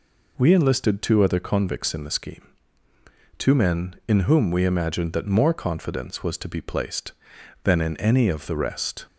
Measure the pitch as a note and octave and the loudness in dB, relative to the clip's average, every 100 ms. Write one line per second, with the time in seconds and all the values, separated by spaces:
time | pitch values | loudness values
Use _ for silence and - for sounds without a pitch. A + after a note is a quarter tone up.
0 | _ _ _ - C3 F#3 C#3 C3 A2 G2+ | _ _ _ 0 4 6 4 2 0 -2
1 | - A2+ F#2+ F2+ - G2+ F#2+ C#2 - D#2 | 2 4 4 2 0 -2 -2 -4 -6 -6
2 | D2 - - - - _ _ _ _ _ | -6 -8 -8 -16 -20 _ _ _ _ _
3 | - _ _ _ - C#3 F#2 E2+ F2+ - | -20 _ _ _ 2 4 2 0 -4 -10
4 | - G#2 F2+ D#3 G2 F2+ F#2 F2+ E2 E2 | 0 2 4 2 2 2 2 2 0 -2
5 | E2+ E2 F2 G2 D3 E3 F#2 D#2+ - C2+ | -2 -4 0 2 2 0 -4 -4 -6 -8
6 | B1+ - F2+ - F2+ E2+ - D2+ C2 - | -8 -8 -6 -6 -8 -8 -6 -6 -6 -10
7 | - _ _ - - - - F2 D#2+ D#2 | -12 _ _ -20 -20 -4 0 2 0 0
8 | A2 B2+ A2+ D#2 - D#2 B1+ - - - | 0 2 2 -2 -4 -4 -4 -4 -10 -10
9 | - | -18